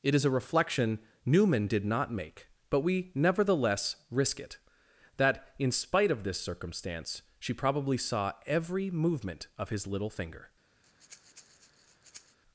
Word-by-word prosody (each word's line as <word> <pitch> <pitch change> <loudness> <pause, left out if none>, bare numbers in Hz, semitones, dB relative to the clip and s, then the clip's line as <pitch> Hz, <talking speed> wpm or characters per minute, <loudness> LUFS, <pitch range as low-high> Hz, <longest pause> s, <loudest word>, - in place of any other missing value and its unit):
It 140 +1 +3
is 145 0 +5
a 140 - +5
reflection 130 -6 +1 0.2
Newman 155 - +5
did 105 -2 0
not 115 +2 0
make, 90 -9 -9 0.2
but 140 - +4
we 185 +3 -1
nevertheless 155 - +2
risk 135 +3 +2
it, - - -13 0.6
that 135 0 +2
in 130 -2 +1
spite 185 - +4
of 105 - -3
this 95 -2 -2
circumstance 85 -1 -6 0.2
she - - -4
probably 135 -1 0
saw 100 -3 -1
every 180 +5 -1
movement 155 - -2
of - - -6
his 100 -1 -3
little 100 +2 -4
finger. 85 -7 -10
130 Hz, 135 wpm, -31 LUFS, 100-165 Hz, 0.6 s, is